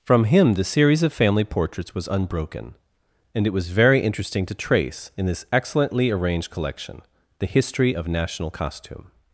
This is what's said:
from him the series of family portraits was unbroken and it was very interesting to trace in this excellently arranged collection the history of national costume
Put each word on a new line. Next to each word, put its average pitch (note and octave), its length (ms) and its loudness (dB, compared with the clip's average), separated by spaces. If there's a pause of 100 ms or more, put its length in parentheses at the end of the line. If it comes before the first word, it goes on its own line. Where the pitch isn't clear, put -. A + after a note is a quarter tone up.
from A#2 200 4
him C3+ 300 4
the F#2+ 100 0
series D3+ 400 2
of D#3 100 -2
family G#2 300 2
portraits F2 500 -4
was F2 160 -8
unbroken E2 680 -4 (580)
and G#2 100 0
it G#2 80 0
was F2+ 160 -2
very A#2 320 6
interesting G2+ 440 -2
to G2+ 100 -8
trace - 640 -2
in F#2+ 80 -2
this F2+ 260 -2
excellently B2+ 580 0
arranged F2 420 -2
collection - 500 -8 (380)
the G2+ 80 -2
history B2+ 500 0
of E2 120 -6
national E2 440 -4
costume - 640 -10 (220)